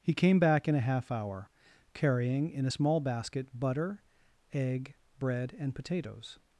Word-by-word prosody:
He 170 -3 +2
came 180 +4 +6
back 155 -4 +5
in 155 - +4
a - - +4
half 130 0 -1
hour, 105 -4 -5 0.4
carrying 135 +1 +1
in 140 -4 -3
a 130 - 0
small 145 +5 +2
basket 130 0 -4
butter, 150 +11 -2 0.5
egg, 130 +1 -3 0.2
bread 125 -1 -2
and 135 -3 -4
potatoes. 135 -7 -7
135 Hz, 155 wpm, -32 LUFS, 125-150 Hz, 0.5 s, came